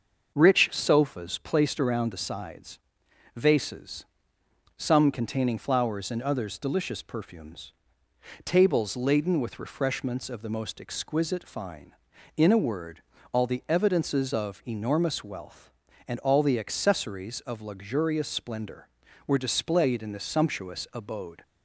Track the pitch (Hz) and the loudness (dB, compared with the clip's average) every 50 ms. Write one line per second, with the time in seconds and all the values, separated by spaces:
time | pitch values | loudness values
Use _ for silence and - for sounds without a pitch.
0 | _ _ _ _ _ _ _ 143 156 185 190 - - - - - - - 156 147 | _ _ _ _ _ _ _ 8 8 8 8 8 2 2 0 -4 2 4 6 4
1 | 147 - - 92 87 87 - - _ - - 156 151 143 - - 139 123 120 120 | 4 2 -2 -12 -10 -8 -10 -10 _ 0 2 2 2 2 0 -2 0 0 0 0
2 | 117 113 95 - - - 117 98 98 85 85 85 - - - _ _ _ _ _ | -2 -2 -4 -6 -8 -8 -6 -8 -8 -10 -12 -14 -16 -20 -20 _ _ _ _ _
3 | _ _ _ _ _ - _ 117 117 151 156 143 - - - - - - - - | _ _ _ _ _ -18 _ 2 4 4 4 4 2 -2 -10 -14 -14 -16 -16 -18
4 | - _ _ _ _ _ _ _ _ _ _ _ _ _ _ - - - 160 151 | -18 _ _ _ _ _ _ _ _ _ _ _ _ _ _ -12 2 4 6 6
5 | 151 143 - - 117 - - 135 131 123 117 101 - - 131 127 123 117 104 101 | 6 4 2 0 -6 -4 -2 0 0 0 -2 -2 -2 0 2 2 2 0 -2 -4
6 | 101 - 120 117 123 139 143 131 110 101 - - - 135 151 185 180 - 113 - | -6 -4 -6 -4 -2 -2 -2 -2 -2 -6 -8 -6 -6 -4 -2 -2 -4 -4 -8 -10
7 | - - - 113 101 - - 82 78 78 80 - - - _ _ _ _ _ _ | -10 -8 -10 -10 -10 -10 -14 -16 -14 -16 -16 -18 -20 -20 _ _ _ _ _ _
8 | _ _ _ _ _ - - - - - - 185 190 185 160 120 107 101 - 123 | _ _ _ _ _ -20 -20 -14 -8 2 6 6 6 6 4 2 0 0 -4 -2
9 | 123 135 147 147 151 180 180 151 123 110 - - - - - - 139 135 131 - | 2 4 4 4 4 2 0 0 0 -2 -6 -10 -12 -12 -4 -2 -2 0 0 -2
10 | - 127 120 123 - - 127 107 110 107 110 110 110 - - - 110 - - - | -4 -4 -4 -4 -6 -8 -10 -8 -4 -4 -4 -4 -4 -6 -8 -12 -14 -12 -10 -10
11 | - - - 156 165 156 185 175 - - - 120 98 90 82 73 71 - _ _ | -8 -2 -2 -2 0 0 -4 -6 -6 -10 -10 -8 -8 -8 -10 -14 -18 -20 _ _
12 | _ _ _ - - - _ - 156 180 226 226 165 123 104 90 82 85 82 - | _ _ _ -20 -20 -10 _ 4 6 6 6 6 4 2 -2 -2 -6 -10 -12 -14
13 | _ _ _ _ - - - 123 127 120 127 123 _ - 160 180 208 202 185 170 | _ _ _ _ -14 -2 2 2 2 2 0 -4 _ 0 2 2 4 2 2 2
14 | 156 - - 139 135 127 131 110 107 101 98 - _ 127 113 104 104 120 147 165 | 0 0 0 0 0 0 -2 -2 -2 -4 -8 -10 _ -8 -6 -4 0 0 2 2
15 | 175 160 - - - 101 98 87 78 - - - - _ _ _ _ _ _ _ | 2 0 -2 -6 -8 -10 -12 -12 -12 -14 -18 -20 -20 _ _ _ _ _ _ _
16 | - - 123 - - 135 135 143 147 147 127 113 107 - - - - 202 196 - | -8 -8 -8 -2 2 4 4 4 4 4 2 0 -2 -6 -8 0 2 2 2 2
17 | - 117 98 95 95 110 117 - _ - 120 110 107 107 101 95 98 101 120 147 | -2 -8 -8 -8 -10 -10 -10 -10 _ -10 -10 -8 -8 -10 -10 -10 -8 -4 -2 0
18 | 160 160 156 156 147 - - - _ - 117 110 107 95 67 76 - _ _ _ | 0 0 -2 -2 -4 -4 -6 -8 _ -6 -6 -6 -6 -8 -10 -16 -20 _ _ _
19 | _ _ - - _ - 139 131 131 120 - - - - 165 175 156 131 123 110 | _ _ -20 -16 _ 0 0 0 0 -2 -4 -4 -2 0 2 2 2 2 0 -2
20 | 110 107 104 101 - - - 156 160 156 - - 98 92 87 - - - - 120 | -4 -8 -8 -8 -8 -2 2 2 2 2 0 -6 -8 -10 -10 -10 -12 -10 -10 -12
21 | 104 110 113 104 95 85 85 - - _ _ _ | -8 -8 -8 -8 -8 -10 -12 -18 -20 _ _ _